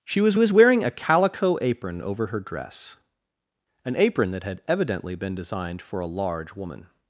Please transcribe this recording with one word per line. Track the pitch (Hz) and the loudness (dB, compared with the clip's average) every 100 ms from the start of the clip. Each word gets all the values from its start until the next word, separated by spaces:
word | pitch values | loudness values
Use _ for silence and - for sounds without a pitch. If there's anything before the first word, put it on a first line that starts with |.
She | - 196 | -2 2
was | 214 202 | 4 4
was | 226 | 6
wearing | 208 240 247 | 8 8 6
a | - | 0
calico | - - 165 190 - 185 175 | -4 2 4 4 0 0 0
apron | 127 120 95 87 | 0 -2 -6 -6
over | 95 101 107 | -6 -4 -4
her | 107 | -6
dress, | - 78 62 - - - _ _ _ _ _ _ _ _ | -8 -10 -8 -12 -12 -18 _ _ _ _ _ _ _ _
an | 120 127 | -6 2
apron | 220 - 95 | 2 2 -2
that | 92 | -2
had | 98 90 - | -8 -8 -4
evidently | 180 151 95 90 | -2 -2 -4 -6
been | 90 98 | -6 -6
designed | 95 90 98 87 87 | -6 -8 -8 -6 -8
for | - 98 | -8 -6
a | 87 | -6
large | 90 98 82 80 | -4 -4 -6 -8
woman. | 95 92 60 95 _ | -12 -12 -12 -18 _